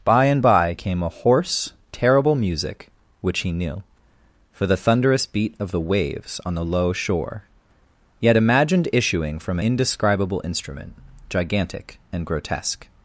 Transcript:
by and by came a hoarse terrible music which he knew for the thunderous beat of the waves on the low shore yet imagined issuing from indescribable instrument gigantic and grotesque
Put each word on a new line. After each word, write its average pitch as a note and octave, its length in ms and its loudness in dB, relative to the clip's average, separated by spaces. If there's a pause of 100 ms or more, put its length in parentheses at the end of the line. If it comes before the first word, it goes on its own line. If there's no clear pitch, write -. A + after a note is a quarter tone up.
by A#2+ 220 4
and C#3 160 2
by F2+ 320 4
came F2+ 300 -4
a E2 60 -2
hoarse - 640 0 (180)
terrible C#3 440 2
music F#2 540 -4 (320)
which F2+ 200 -2
he F2+ 100 -4
knew F2 320 -4 (680)
for - 160 -2
the F#2 100 4
thunderous B2+ 480 2
beat G#2+ 340 -2
of G2 120 -4
the F2 80 0
waves E2 680 -2
on F2+ 80 -4
the E2 120 -2
low F2+ 280 0
shore F2+ 520 -4 (720)
yet A2+ 180 4
imagined D3 560 2
issuing E2 460 -2
from F2 200 -4
indescribable G#2 840 0
instrument E2 500 -10 (340)
gigantic F2+ 720 -4 (140)
and F2 120 -4
grotesque - 600 -6 (180)